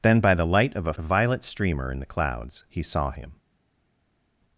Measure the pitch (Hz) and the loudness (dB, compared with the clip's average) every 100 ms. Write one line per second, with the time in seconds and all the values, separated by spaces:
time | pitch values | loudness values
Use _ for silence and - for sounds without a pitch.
0 | 110 113 101 90 85 95 135 107 80 78 | 6 6 6 4 4 2 2 -2 -4 -6
1 | 80 95 120 127 - - 98 73 65 67 | 0 0 2 -2 -6 -2 -2 0 -4 -6
2 | 69 - 73 60 58 - _ 90 78 - | -8 -4 -4 -4 -10 -16 _ -8 -4 -4
3 | 71 67 65 - _ _ _ _ _ _ | -4 -6 -16 -20 _ _ _ _ _ _
4 | _ _ _ _ _ | _ _ _ _ _